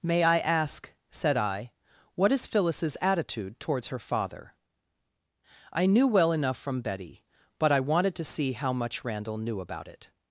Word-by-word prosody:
"May 170 0 +3
I 165 0 +6
ask," 160 -2 -1 0.2
said - - +1
I, 105 +3 -2 0.4
"what 195 +3 +4
is 270 -2 +1
Phyllis's 170 -6 0
attitude 135 - -1
towards 135 -4 -2
her 130 -3 -5
father?" - - -5 1.2
I 175 +3 +1
knew 225 +8 +6
well 185 -9 +5
enough 135 -6 0
from 130 -3 -4
Betty; 95 -7 -7 0.4
but 155 -1 +4
I 140 -1 +5
wanted 170 +7 +2
to 165 - -4
see 145 -4 -2
how 130 +2 -2
much 120 -2 -4
Randall 110 -2 -5
knew 110 -2 -4
about 90 - -9
it. - - -17
145 Hz, 170 wpm, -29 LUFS, 115-170 Hz, 1.2 s, I